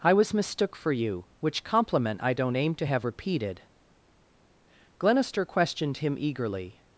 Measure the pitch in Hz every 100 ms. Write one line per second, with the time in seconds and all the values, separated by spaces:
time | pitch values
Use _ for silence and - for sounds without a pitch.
0 | 165 196 214 214 196 - 196 - 160 127
1 | 113 90 - _ 156 - - 220 233 156
2 | 113 101 123 127 127 127 151 160 147 131
3 | 120 - 196 165 104 90 - _ _ _
4 | _ _ _ _ _ _ _ _ _ _
5 | 190 254 247 - 180 190 170 - 151 131
6 | 151 143 151 131 113 95 92 - _